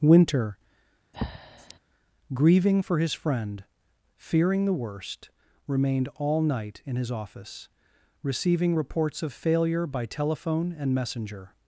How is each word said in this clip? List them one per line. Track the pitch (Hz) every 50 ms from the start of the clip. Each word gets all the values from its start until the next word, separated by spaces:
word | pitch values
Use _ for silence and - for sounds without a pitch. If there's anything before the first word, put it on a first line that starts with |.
Winter, | 147 151 165 175 170 - - 131 113 107 104 _ _ _ _ _ _ _ _ _ _ _ _ - - - - - - - - - - - - _ _ _ _ _ _ _ _ _ _ _ 135
grieving | 123 143 160 180 190 175 202 196 196
for | 185 - 180 156
his | 165 160 -
friend, | - - 160 135 120 110 101 101 101 - _ _ _ _ _ _ _ _ _ _
fearing | _ - - - 160 165 185 196 196 196
the | 196 190
worst, | 143 120 107 101 95 - - - _ - - _ _ _ _ _ _ _
remained | - 139 135 135 135 135 131 131 139 -
all | - 147 147 151 160
night | 156 156 135 117 107 104 101 - _
in | 139 123
his | 123 123 117
office, | 123 110 107 - - 104 98 - - - - _ _ _ _ _ _ _ _ _ _ _ -
receiving | 139 127 - - 180 175 160 175 175
reports | 170 160 143 _ - 165 156 151 - -
of | 165 147
failure | - - - 165 160 165 165 165 165 170 170
by | 151 131 127 117
telephone | 113 - - 147 151 156 - - 160 156 160 170 180 170
and | 147 143 135 131
messenger. | 131 123 - - 117 110 101 107 98 95 - _ _ _